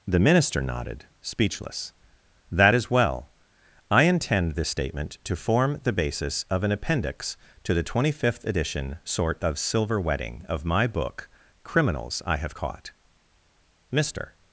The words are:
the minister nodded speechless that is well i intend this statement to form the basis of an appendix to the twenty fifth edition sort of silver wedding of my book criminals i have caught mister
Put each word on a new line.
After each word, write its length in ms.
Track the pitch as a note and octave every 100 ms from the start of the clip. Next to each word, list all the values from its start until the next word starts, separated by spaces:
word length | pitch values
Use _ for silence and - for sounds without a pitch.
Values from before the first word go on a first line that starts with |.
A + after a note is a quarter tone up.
| -
the 120 | F2+
minister 420 | A2 F3 - -
nodded 440 | C2 B1 A#2 - - _
speechless 720 | - - G2+ - - - - _ _ _ _ _ _
that 240 | E2+ G2
is 160 | A#2+ -
well 400 | B2 G2+ B1+ - _ _ _ _ _ _
i 140 | G#2+
intend 500 | E3 F3 - G2+ E2+
this 160 | D2+ D2+
statement 500 | - C2 C#2+ D#2+ -
to 120 | -
form 440 | - - A#2 C3+ D3
the 80 | B2
basis 520 | F#2 D2 - D2 - -
of 120 | F#2
an 80 | G#2
appendix 640 | G#2 - D#3 D2+ - - - - -
to 100 | -
the 100 | E2+
twenty 280 | D#2 A#2 D3+
fifth 340 | D3 A#2+ -
edition 540 | - F#2 D2+ D2+ C2+ D2
sort 380 | - - E2 E2
of 140 | E2+ D#2+
silver 420 | - A2+ G#2+ A2
wedding 460 | E2 C#2+ A1+ A#1 -
of 180 | E2
my 200 | E2 F2
book 440 | A#2+ E2 B1 - - _ _ _
criminals 580 | - E3 C3+ C#2+ A#1 - -
i 100 | D2+
have 180 | D2+
caught 380 | - D2 - - _ _ _ _ _ _ _ _ _ _
mister 420 | C#3 D3+ - - _ _